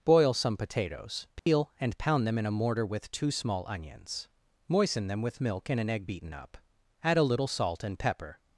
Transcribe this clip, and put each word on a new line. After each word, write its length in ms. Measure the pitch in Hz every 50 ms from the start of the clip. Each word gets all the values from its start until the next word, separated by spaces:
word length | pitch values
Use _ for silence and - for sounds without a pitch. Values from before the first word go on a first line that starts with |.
| _
Boil 300 | - 160 165 151 135 120
some 240 | - - 123 107
potatoes, 680 | - 107 - - 123 98 82 - - 104 107 - - - _ _
peel, 360 | - _ 165 156 147 147 - _ _
and 160 | 139 120 101 -
pound 260 | - 156 156 135 113
them 140 | 110 110 117
in 80 | 107
a 40 | 107
mortar 340 | 107 107 113 120 113 113 113
with 260 | 95 107 104 - -
two 180 | - - 147 147
small 360 | - - - 117 101 92 90
onions; 640 | - 104 87 80 73 107 110 92 - - - - _ _ _ _ _ _ _ _
moisten 380 | - 160 196 208 - - 120 101
them 160 | 95 101 107
with 180 | 113 120 - -
milk 300 | 131 117 98 92 _ -
and 100 | 139 117
an 120 | 110 107
egg 160 | 113 107 98
beaten 280 | 90 101 85 82 80
up, 240 | 76 - - - - - _ _ _ _ _ _ _ _
add 160 | - 165 165 165
a 60 | 151
little 240 | 131 120 127 135 127
salt 340 | - - 113 90 85 -
and 160 | - 104 95 -
pepper. 400 | - 127 95 - 82 76 - _ _ _ _